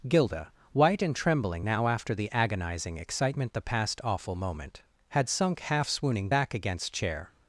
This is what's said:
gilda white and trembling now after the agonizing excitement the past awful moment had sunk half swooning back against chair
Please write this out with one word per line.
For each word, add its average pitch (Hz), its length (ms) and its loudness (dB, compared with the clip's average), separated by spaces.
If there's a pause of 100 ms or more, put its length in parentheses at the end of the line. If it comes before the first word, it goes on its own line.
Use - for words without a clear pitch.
gilda 120 440 2 (220)
white 165 300 6
and 160 120 2
trembling 101 520 0
now 110 240 2
after 117 260 -2
the 104 180 -2
agonizing 90 680 -2
excitement 131 560 -2
the - 80 -2
past 113 420 -2
awful 101 320 -2
moment 90 480 -6 (260)
had 135 200 0
sunk 185 320 0
half 151 280 0
swooning 104 400 0
back 139 260 0
against 95 400 -4
chair 80 380 -4 (180)